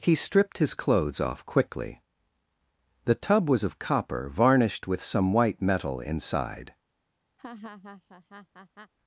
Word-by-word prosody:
He 170 - +4
stripped 200 +6 +2
his 155 -5 +1
clothes 75 -8 0
off 60 - -5
quickly. - - -2 1.0
The 120 - +3
tub 205 - +2
was 130 -6 +3
of - - -4
copper 65 +3 -3
varnished 115 - +3
with 95 -1 -3
some 95 0 +1
white 115 -3 +2
metal 90 -9 -1
inside. 75 +5 -5
100 Hz, 115 wpm, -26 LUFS, -, 1.0 s, He